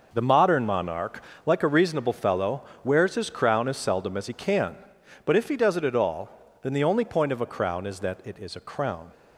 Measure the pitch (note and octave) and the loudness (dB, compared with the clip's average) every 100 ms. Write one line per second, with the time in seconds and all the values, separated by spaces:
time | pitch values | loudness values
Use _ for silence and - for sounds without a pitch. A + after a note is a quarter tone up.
0 | _ A#2 B2 C3+ F3+ D3+ A2 F#2+ F2 E2 | _ -2 4 6 6 4 2 -2 -2 -6
1 | F2+ - - - - E3+ D#3+ D3 F3+ D3+ | -8 -10 -20 -8 -2 0 4 4 2 0
2 | B2 - G#2 F#2 G2 C#3 - - A#2+ D3 | -2 0 0 2 0 -4 -12 -8 2 2
3 | F#3 A#3 G#3+ - A#2+ A2 B2 C3 - F#2+ | 2 0 -6 0 2 2 0 -2 -2 0
4 | F#2+ F#2+ G2+ - - G3 F2+ E2 - _ | -2 -6 -8 -6 -2 0 -2 -6 -20 _
5 | _ - - F3 A3+ C#4 A3 F3 C#3+ A#2+ | _ -8 0 2 0 0 2 2 0 2
6 | F#2+ D#2+ G2+ - - _ C#3 C#3 D3 A3 | 0 -2 -12 -18 -20 _ -4 0 2 0
7 | A#3 E3+ D3 B2 A#2+ - F#2+ F2 G2 F#2 | 0 -2 0 -2 -6 -2 -2 -2 -6 -6
8 | G2 F#2 A2 G2+ F#2+ F2+ - - C3+ E2+ | -6 -6 -12 -14 -14 -14 -12 -6 -6 -6
9 | E2 - _ | -14 -20 _